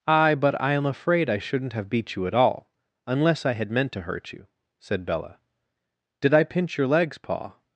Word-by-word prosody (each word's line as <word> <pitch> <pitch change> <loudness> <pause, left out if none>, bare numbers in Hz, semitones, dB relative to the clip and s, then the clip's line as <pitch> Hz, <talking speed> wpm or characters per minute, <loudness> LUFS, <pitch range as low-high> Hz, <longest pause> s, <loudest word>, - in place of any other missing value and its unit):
'Ay, 155 0 +6
but 140 0 +1
I 135 +2 +2
am 145 0 0
afraid 165 +5 +1
I 105 - +1
shouldn't 130 +4 -4
have 105 -3 -6
beat 115 -2 -3
you 95 -3 -3
at - - -6
all, - - +3 0.4
unless 150 +5 +1
I 135 - +2
had 110 -2 -5
meant 130 +2 0
to 100 - -7
hurt 90 +1 -8
you,' - - -18 0.3
said 95 -3 -5
Bella. - - -5 0.8
'Did 140 +1 +2
I 155 +1 +8
pinch 175 +2 -3
your 140 -2 +1
legs, 155 +1 +2
Pa? - - -7
135 Hz, 210 wpm, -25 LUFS, 115-155 Hz, 0.8 s, I